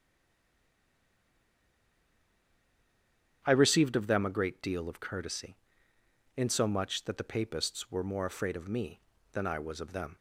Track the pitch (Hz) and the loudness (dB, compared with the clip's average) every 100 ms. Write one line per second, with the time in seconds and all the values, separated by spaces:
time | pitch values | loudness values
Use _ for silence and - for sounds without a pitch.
0 | _ _ _ _ _ _ _ _ _ _ | _ _ _ _ _ _ _ _ _ _
1 | _ _ _ _ _ _ _ _ _ _ | _ _ _ _ _ _ _ _ _ _
2 | _ _ _ _ _ _ _ _ _ _ | _ _ _ _ _ _ _ _ _ _
3 | _ _ _ _ - 135 139 165 143 123 | _ _ _ _ 4 8 8 8 4 2
4 | 104 104 98 101 95 - 98 87 82 - | 2 2 2 0 -2 -2 -4 -2 -4 -8
5 | - 95 82 - 85 - _ _ _ _ | -8 -6 -6 -8 -10 -18 _ _ _ _
6 | _ _ _ - 123 - 110 98 95 - | _ _ _ -2 0 2 2 2 -2 -4
7 | - 101 107 113 110 80 - - - 92 | -6 -8 -4 -4 -2 -2 -4 -6 -6 -4
8 | 95 98 92 - 95 87 85 117 85 - | -2 -2 -4 -2 -4 -4 -4 -4 -4 -10
9 | _ _ _ - 95 78 78 78 82 92 | _ _ _ -4 -2 -2 -4 -8 -6 -6
10 | 80 85 | -8 -10